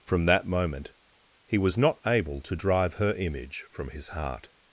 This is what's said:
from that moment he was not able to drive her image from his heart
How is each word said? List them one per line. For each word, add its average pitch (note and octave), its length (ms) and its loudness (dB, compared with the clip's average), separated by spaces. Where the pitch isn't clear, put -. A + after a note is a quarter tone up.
from E2+ 220 2
that F2+ 200 4
moment E2+ 480 -2
he A2 120 0
was F#2+ 200 4
not C#3 280 4
able D#2+ 360 0
to F2 160 -6
drive F#2 400 2
her G#2 200 0
image C#2+ 560 -6
from C#2 200 -8
his D#2+ 200 -10
heart C#2 400 -8